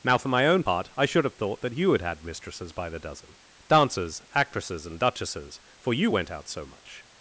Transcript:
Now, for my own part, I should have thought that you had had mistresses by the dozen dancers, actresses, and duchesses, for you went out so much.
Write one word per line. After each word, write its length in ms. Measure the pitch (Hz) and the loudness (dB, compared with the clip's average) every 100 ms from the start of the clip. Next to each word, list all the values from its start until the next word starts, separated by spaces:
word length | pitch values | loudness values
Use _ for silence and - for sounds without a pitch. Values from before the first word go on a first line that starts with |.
Now, 140 | 131 127 | 4 2
for 120 | 135 | 4
my 180 | 127 143 | 4 4
own 160 | 185 | 4
part, 300 | 156 90 - - | 2 0 -2 -2
I 80 | |
should 200 | 143 170 | 2 2
have 100 | 139 | 0
thought 260 | - 101 110 | -2 -4 -2
that 140 | 127 | -6
you 160 | 123 190 | 0 2
had 80 | 123 | 2
had 240 | 87 78 | 0 -6
mistresses 480 | 80 80 - - 87 | -10 -12 -12 -12 -10
by 160 | - 87 | -8 -8
the 100 | 82 | -8
dozen 360 | 78 71 - - - - - | -10 -14 -18 -20 -20 -20 4
dancers, 560 | 156 139 - 85 - - | 6 6 0 -4 -8 -4
actresses, 540 | 143 143 107 - 85 80 | -2 0 -4 -6 -10 -10
and 120 | 82 | 0
duchesses, 640 | 123 - 90 82 69 - - - | 0 0 -8 -8 -12 -18 -20 -8
for 140 | - | -4
you 180 | 120 214 | 0 2
went 220 | 104 82 | 0 -2
out 160 | 80 - | -8 -10
so 180 | - | -12
much. 400 | 71 69 - - - - | -12 -18 -20 -20 -20 -20